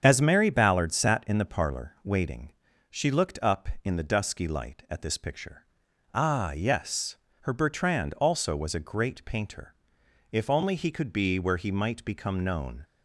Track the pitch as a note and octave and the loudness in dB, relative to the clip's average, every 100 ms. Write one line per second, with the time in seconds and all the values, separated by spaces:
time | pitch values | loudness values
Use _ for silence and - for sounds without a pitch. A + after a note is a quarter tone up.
0 | C3+ C3 D3+ F#3+ G#3+ - G#2 F2+ E2 - | 8 8 6 6 4 6 6 6 2 2
1 | - A2 - G#2 G2 - D#2 B1 C#2 _ | 2 2 0 -2 0 0 0 -2 -10 _
2 | F#2+ G2 E2 B1 C#2 _ _ _ _ - | -2 -2 -2 -6 -14 _ _ _ _ -2
3 | D3 C#3 F#3 - A2+ G2 - - G2 E2+ | 0 2 0 0 0 0 -2 -4 -2 -2
4 | D2+ G#2 G2 - E2 D2+ A#1 - _ D2+ | 2 0 0 -4 -4 -4 -6 -14 _ -8
5 | D#2+ - D#2 - - - _ _ _ _ | -6 -6 -8 -10 -14 -16 _ _ _ _
6 | _ A2+ D#3 C#3 F2 D2 G2+ - - - | _ -2 0 0 -2 -2 0 0 -2 -6
7 | - - _ _ - A#2+ D3+ - F3+ D#3+ | -8 -12 _ _ -6 0 -2 0 0 0
8 | D2 - D3+ E3+ - D2 D#2 E2 D2+ G#2 | -2 0 0 0 -2 -2 -2 -4 -6 -4
9 | A#2+ - - A2 G#2 - - _ _ _ | -4 -4 -8 -6 -6 -10 -18 _ _ _
10 | _ _ _ A2 A2 D3 F#3+ F3+ E3 - | _ _ _ -4 0 0 0 0 -2 -2
11 | D3 G#2+ F#2+ F#2 F#2 F2+ G2+ G2 G#2+ A#2+ | -2 0 2 2 0 0 0 -2 -2 -4
12 | - G2+ G2+ F#2+ F#2 E2+ C2 A#1+ - _ | -8 -6 -4 -2 -2 -2 -6 -10 -16 _